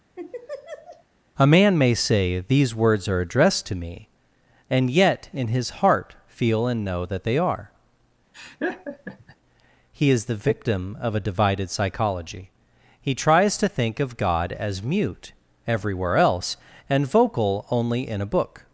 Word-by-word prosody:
A 135 - +6
man 180 +4 +7
may 125 -4 +4
say, 95 -5 +1
"These 130 +5 +2
words 110 -4 +1
are 95 -2 0
addressed 130 - +2
to - - -6
me," 90 +5 -11 0.6
and 130 0 +2
yet 180 +5 +3
in 130 -5 -4
his 125 0 -2
heart - - +2
feel 115 -1 0
and 115 -4 -2
know 90 -2 -4
that 95 0 -7
they 115 +4 0
are. 180 +3 -2 2.2
He 145 -2 +1
is 120 -6 +2
the 120 - -4
victim 105 -4 -3
of 115 -2 -3
a 110 - -1
divided 100 -2 -1
psychology. 95 -2 -4 0.5
He 135 - -2
tries 165 +9 +4
to 205 - +1
think 115 - -3
of 125 -5 -3
God 85 -1 -1
as 100 -3 -6
mute 185 - -4 0.3
everywhere 95 -5 -2
else - - +2 0.3
and 140 +1 +2
vocal 115 - +1
only 120 +1 -1
in 105 -3 -6
a - - -3
book. 105 - -3
115 Hz, 145 wpm, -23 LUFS, 100-135 Hz, 2.2 s, man